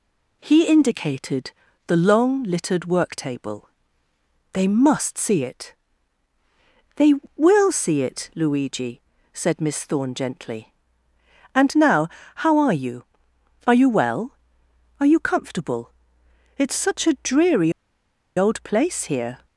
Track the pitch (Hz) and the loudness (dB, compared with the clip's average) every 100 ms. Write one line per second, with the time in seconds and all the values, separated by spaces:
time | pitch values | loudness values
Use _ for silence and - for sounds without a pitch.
0 | _ _ _ _ - 302 330 311 262 - | _ _ _ _ 2 4 6 4 4 0
1 | 156 135 - 135 - _ _ _ - 170 | -6 -6 -6 -6 -6 _ _ _ -2 2
2 | 180 214 254 269 226 175 - 180 175 180 | 4 4 2 -2 -4 -6 -4 -6 -2 -2
3 | 160 - 139 123 - 104 _ _ _ _ | -2 -6 -10 -10 -10 -12 _ _ _ _
4 | _ _ _ _ _ - 190 208 285 - | _ _ _ _ _ -2 0 4 4 2
5 | - - - 185 127 - - _ _ _ | -4 -6 -2 -2 -2 -10 -20 _ _ _
6 | _ _ _ _ _ _ _ _ _ - | _ _ _ _ _ _ _ _ _ 2
7 | 294 285 - - 320 415 392 - - 147 | 4 4 -2 0 4 6 4 0 -2 -2
8 | 127 - - 175 156 143 135 - 123 120 | -2 -6 -14 -4 -2 -2 -4 -6 -8 -10
9 | _ _ _ - 180 160 156 - - 151 | _ _ _ -6 -4 -2 -4 -4 -6 -4
10 | 131 127 131 127 - 110 107 _ _ _ | -4 -6 -8 -8 -12 -14 -14 _ _ _
11 | _ _ _ _ _ 262 277 302 302 165 | _ _ _ _ _ 0 2 4 4 2
12 | 160 - - - 320 302 294 156 131 120 | 0 -8 -20 -4 0 2 2 0 -4 -10
13 | _ _ _ _ _ _ - 240 269 208 | _ _ _ _ _ _ 0 4 4 2
14 | 120 123 240 _ _ _ _ _ _ _ | 0 -2 -8 _ _ _ _ _ _ _
15 | 285 320 - 359 - - 139 120 117 _ | 2 2 0 -4 -4 -8 -6 -8 -10 _
16 | _ _ _ _ _ - 277 - 392 - | _ _ _ _ _ -6 -4 -2 -4 -2
17 | 330 277 - 269 359 254 165 - _ _ | -2 -2 -2 0 2 2 0 -2 _ _
18 | _ _ _ - 202 - - 214 339 - | _ _ _ -2 -2 -2 -4 -2 -2 -4
19 | - 135 117 135 _ | -6 -4 -4 -10 _